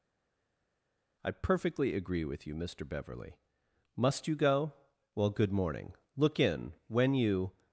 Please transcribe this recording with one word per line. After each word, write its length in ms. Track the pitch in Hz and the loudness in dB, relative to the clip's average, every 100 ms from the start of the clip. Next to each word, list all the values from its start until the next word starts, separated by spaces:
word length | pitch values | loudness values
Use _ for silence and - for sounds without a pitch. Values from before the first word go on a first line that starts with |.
| _ _ _ _ _ _ _ _ _ _ _ _ | _ _ _ _ _ _ _ _ _ _ _ _
"I 100 | - | -8
perfectly 640 | - - 185 180 - 127 87 | -6 0 2 0 0 0 0
agree 260 | 90 87 | -2 -2
with 240 | 76 71 76 | -2 -6 -8
you, 80 | |
Mister 300 | 78 82 - | -6 -6 -8
Beverly. 560 | 71 76 67 60 52 - _ _ _ _ _ - | -8 -8 -8 -12 -12 -16 _ _ _ _ _ 0
Must 320 | 123 - - | 0 0 -4
you 80 | 151 | 2
go? 360 | 147 139 156 - _ _ _ - | 4 2 -2 -8 _ _ _ 0
Well, 140 | 104 | 0
good 200 | 104 104 | 2 2
morning. 440 | 98 87 62 50 - _ | 2 0 -4 -10 -16 _
Look 240 | - 151 - | 0 0 4
in, 360 | 120 71 58 - _ | 2 2 -6 -14 _
when 260 | 110 131 | 2 2
you 420 | 135 113 92 92 _ _ | 4 2 2 -2 _ _